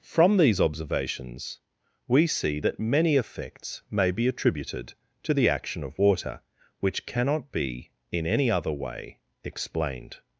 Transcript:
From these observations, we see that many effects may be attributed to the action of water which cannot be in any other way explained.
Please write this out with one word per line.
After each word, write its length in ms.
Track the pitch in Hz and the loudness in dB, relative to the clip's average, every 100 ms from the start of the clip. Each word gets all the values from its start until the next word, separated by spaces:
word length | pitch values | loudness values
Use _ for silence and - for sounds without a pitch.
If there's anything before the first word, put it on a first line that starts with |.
From 360 | - - 180 208 | -2 4 6 6
these 220 | 147 92 | 6 6
observations, 1000 | 82 76 76 76 67 - 62 60 - - _ _ _ _ - | 2 2 -2 -2 -2 -6 -10 -12 -14 -16 _ _ _ _ 0
we 200 | 131 165 | 2 2
see 320 | - 78 73 | 0 -2 0
that 220 | - - | -2 -2
many 360 | 110 143 165 143 | 0 2 2 2
effects 640 | - - 69 - - - _ | 0 -10 -10 -12 -14 -16 _
may 200 | 104 92 | 0 0
be 180 | 95 120 | 2 -2
attributed 680 | 123 127 76 - 64 60 - _ _ | 2 0 0 -8 -8 -10 -16 _ _
to 100 | - | -2
the 140 | 143 104 | 2 4
action 360 | 71 - 87 | 2 -4 -8
of 160 | 69 67 | -8 2
water 440 | 101 90 67 57 _ _ _ _ | 4 4 -4 -10 _ _ _ _
which 260 | 98 - - | -2 -2 -6
cannot 460 | 120 131 151 139 | -2 -2 -2 -4
be 380 | - 67 62 - _ _ | -4 -4 -6 -14 _ _
in 140 | 87 80 | -2 0
any 260 | 113 131 | 0 2
other 200 | 92 80 | 0 -2
way 480 | 73 64 57 57 - _ _ | -4 -6 -8 -12 -18 _ _
explained. 760 | - - - 80 76 64 57 - _ | -12 -10 -6 -2 -2 -4 -12 -20 _